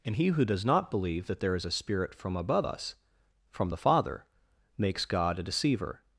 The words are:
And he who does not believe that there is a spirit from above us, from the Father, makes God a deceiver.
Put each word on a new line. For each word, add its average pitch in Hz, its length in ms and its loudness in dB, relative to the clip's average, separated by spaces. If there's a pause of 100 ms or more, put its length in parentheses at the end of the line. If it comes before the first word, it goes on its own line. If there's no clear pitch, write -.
And 107 120 -2
he 160 120 2
who 151 180 4
does 101 200 0
not 165 260 4
believe 92 360 0
that 95 120 -4
there 92 160 2
is 87 100 -4
a 85 60 -4
spirit 95 420 -2
from 92 240 -6
above 113 300 0
us, - 300 -8 (560)
from 90 200 -2
the 82 80 -4
Father, 139 500 2 (500)
makes 98 280 0
God 87 340 0
a 90 40 -6
deceiver. 98 600 -2 (160)